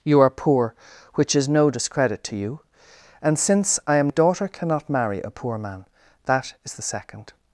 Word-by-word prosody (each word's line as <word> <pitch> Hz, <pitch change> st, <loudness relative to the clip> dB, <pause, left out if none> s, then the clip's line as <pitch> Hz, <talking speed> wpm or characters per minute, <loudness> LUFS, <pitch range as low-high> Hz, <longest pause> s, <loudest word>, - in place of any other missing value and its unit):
You 145 Hz, -2 st, +5 dB
are 135 Hz, -1 st, +7 dB
poor, 130 Hz, -5 st, +1 dB, 0.4 s
which 150 Hz, 0 st, +2 dB
is 140 Hz, -2 st, +3 dB
no 150 Hz, 0 st, +4 dB
discredit 130 Hz, +1 st, -1 dB
to 110 Hz, -, -7 dB
you, 105 Hz, +9 st, -7 dB, 0.6 s
and 155 Hz, 0 st, +2 dB
since 200 Hz, +4 st, +3 dB
I 150 Hz, 0 st, +3 dB
am 145 Hz, 0 st, +3 dB
daughter 175 Hz, +6 st, +2 dB
cannot 155 Hz, -4 st, -4 dB
marry 115 Hz, -9 st, -1 dB
a 105 Hz, -, -10 dB
poor 120 Hz, -2 st, -7 dB
man; 95 Hz, -3 st, -11 dB, 0.4 s
that 130 Hz, 0 st, -1 dB
is -, -, -10 dB
the -, -, -14 dB
second. -, -, -8 dB
145 Hz, 185 wpm, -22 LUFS, 120-155 Hz, 0.6 s, are